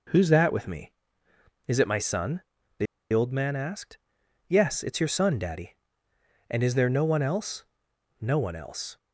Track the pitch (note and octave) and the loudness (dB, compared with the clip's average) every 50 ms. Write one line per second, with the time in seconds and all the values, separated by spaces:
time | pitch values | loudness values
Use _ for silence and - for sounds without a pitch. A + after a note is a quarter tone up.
0 | _ - - F3 G3 D#3+ D#3 D#3 E3+ E3 - G2+ - F#2+ F2 D2 - - _ _ | _ 4 4 4 6 6 6 4 4 2 0 -4 -4 -6 -8 -10 -10 -16 _ _
1 | _ _ _ _ _ _ _ _ _ _ _ _ _ - A#2+ B2+ B2+ G2+ G#2 G#2 | _ _ _ _ _ _ _ _ _ _ _ _ _ -2 0 0 2 0 0 -4
2 | - - - F#2 E2+ G#2+ D#3+ F#3 _ _ _ _ _ _ _ _ G#2 - _ _ | -2 -4 -4 -2 -2 -4 -6 -6 _ _ _ _ _ _ _ _ -4 -4 _ _
3 | _ _ A2 A2+ A#2+ B2+ C3 C3+ C#3 C#3+ C#3+ C3+ C3+ D#3 G3+ - - _ - _ | _ _ 2 2 2 0 -2 -2 -2 -2 -4 -4 -6 -8 -8 -10 -14 _ -20 _
4 | _ _ _ _ _ _ _ _ _ _ E3 G3+ G#3 C3+ - - - A#2 - - | _ _ _ _ _ _ _ _ _ _ 4 4 4 4 0 -6 -8 -8 -2 -2
5 | D#3+ D3+ - - F#3+ G3+ D3 G2+ F2+ E2+ E2 E2+ F2 - _ _ _ _ _ _ | -2 -2 0 0 0 0 0 0 -4 -6 -6 -8 -12 -14 _ _ _ _ _ _
6 | _ _ _ _ _ _ _ _ _ _ - A#2 B2 B2 A#2+ C3+ B2 B2 B2+ C#3 | _ _ _ _ _ _ _ _ _ _ -2 0 0 2 2 2 2 2 2 2
7 | D#3 D#3+ D#3+ D3+ C#3 C3 E3 G#3+ - - - - _ _ _ _ _ _ _ _ | 2 2 2 2 0 0 -2 -2 -4 -8 -12 -12 _ _ _ _ _ _ _ _
8 | _ _ _ _ G#2+ A2+ C#3 D#3 A#2+ F2+ E2+ E2 D2 - - - - - - _ | _ _ _ _ -2 0 0 0 0 -2 -4 -8 -10 -12 -12 -12 -12 -12 -14 _
9 | _ _ | _ _